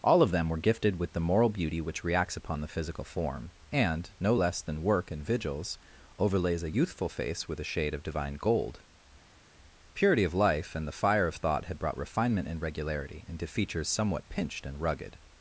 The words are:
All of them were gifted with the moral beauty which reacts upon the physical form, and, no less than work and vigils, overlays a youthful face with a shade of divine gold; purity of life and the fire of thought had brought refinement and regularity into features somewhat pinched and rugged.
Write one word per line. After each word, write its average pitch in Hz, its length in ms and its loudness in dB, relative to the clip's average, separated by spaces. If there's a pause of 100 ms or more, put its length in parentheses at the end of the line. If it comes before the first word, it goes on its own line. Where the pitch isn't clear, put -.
All 165 200 8
of 104 80 4
them 85 180 2
were 80 80 0
gifted 101 400 2
with 85 160 -2
the 87 60 0
moral 95 300 4
beauty 82 300 -2
which 78 240 -4
reacts 87 320 2
upon 76 260 -4
the 76 60 -4
physical 80 360 -4
form, 73 480 -4 (200)
and, 90 380 0 (100)
no 107 160 4
less 92 280 2
than 78 220 -6
work 92 280 2
and 76 140 -6
vigils, 82 520 -2 (400)
overlays 90 460 2
a 80 80 -4
youthful 98 400 0
face - 400 -4
with 78 120 -4
a 80 100 -6
shade 76 240 0
of 73 80 -6
divine 73 320 -4
gold; 71 480 -2 (1120)
purity 175 280 4
of 82 120 0
life 87 400 2
and 78 120 -4
the 71 100 -8
fire 104 280 4
of 80 120 -2
thought 78 280 0
had 85 140 -8
brought 73 180 -2
refinement 98 500 0
and 80 140 -6
regularity 76 680 -4
into 82 200 -8
features 85 420 -2
somewhat 101 400 -2
pinched - 380 -6
and 69 120 -8
rugged. 76 380 -2 (240)